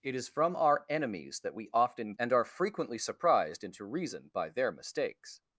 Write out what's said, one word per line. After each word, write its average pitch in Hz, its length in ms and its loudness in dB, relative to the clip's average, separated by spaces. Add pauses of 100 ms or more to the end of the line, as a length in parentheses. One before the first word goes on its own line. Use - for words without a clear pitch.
It 131 140 -4
is 123 120 -4
from 170 280 0
our 147 340 4
enemies 104 520 -4
that - 120 -4
we 107 200 -10
often 117 460 2
and 120 140 0
are 120 120 4
frequently 170 540 -4
surprised 107 640 2
into - 200 -12
reason 110 480 -8
by 85 180 -2
their 123 200 0
mistakes. - 720 -8 (180)